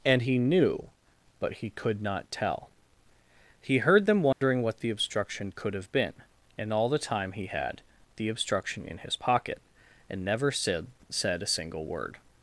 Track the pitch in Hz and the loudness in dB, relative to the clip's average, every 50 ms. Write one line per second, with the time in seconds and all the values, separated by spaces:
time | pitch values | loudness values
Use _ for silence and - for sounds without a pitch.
0 | - 135 131 127 117 127 127 123 120 131 170 185 143 98 - - - - _ _ | 6 6 4 4 4 2 2 4 4 4 6 6 4 4 2 -2 -8 -12 _ _
1 | _ _ _ _ _ _ _ _ - - - - - 107 - - - 120 107 104 | _ _ _ _ _ _ _ _ -6 -6 -4 -6 -10 -10 -8 -4 -2 -2 -2 -2
2 | 107 101 98 90 - _ - - 110 92 67 - - - _ _ _ _ _ _ | -2 -4 -4 -4 -6 _ -6 -2 -2 -2 -2 -4 -8 -18 _ _ _ _ _ _
3 | _ - _ _ _ _ _ - - - - _ - - 135 123 - 151 190 214 | _ -20 _ _ _ _ _ -20 -20 -20 -20 _ -2 0 0 2 4 6 6 6
4 | 202 208 214 202 160 135 131 _ - 131 127 127 117 113 110 - - 117 107 104 | 6 6 4 4 4 4 2 _ 2 2 2 2 0 -2 -2 -2 -4 -4 -2 -2
5 | - - - 107 101 - - - 104 98 - - - 107 98 98 92 - - 139 | -4 -2 -2 -4 -4 -4 -6 -8 -8 -8 -8 -6 -6 -4 -4 -4 -8 -2 0 0
6 | 113 80 - - - _ _ _ _ _ _ - 107 107 110 107 113 123 147 151 | 0 0 -4 -12 -20 _ _ _ _ _ _ -8 -4 -2 0 2 2 2 2 -2
7 | - - 120 101 95 95 95 107 92 92 - 78 65 60 - - - _ _ _ | 0 -2 -2 -2 -2 -4 -6 -8 -8 -6 -4 -4 -4 -4 -6 -10 -16 _ _ _
8 | - _ _ - 110 110 113 - - - 107 95 - - - - - - - 104 | -20 _ _ -4 -4 -2 -2 -4 -2 0 0 0 0 -4 -8 -8 -10 -10 -12 -12
9 | - - - - - - 123 120 - - - - _ _ _ - - - - - | -8 -8 -8 -4 2 2 2 2 2 -2 -8 -8 _ _ _ -20 -20 -20 -20 -20
10 | - - - 98 92 95 107 117 139 143 - - - 107 90 80 - - - _ | -12 -8 -6 -4 -2 -2 0 2 0 0 0 0 0 0 0 -2 -4 -8 -16 _
11 | - _ - - - 104 90 87 101 - - - 80 82 - 80 78 - 87 76 | -16 _ -6 -2 -2 -2 -2 -2 0 -2 -2 -2 -2 -6 -6 -6 -6 -4 -6 -6
12 | 57 - - - _ - _ _ | -6 -8 -10 -14 _ -20 _ _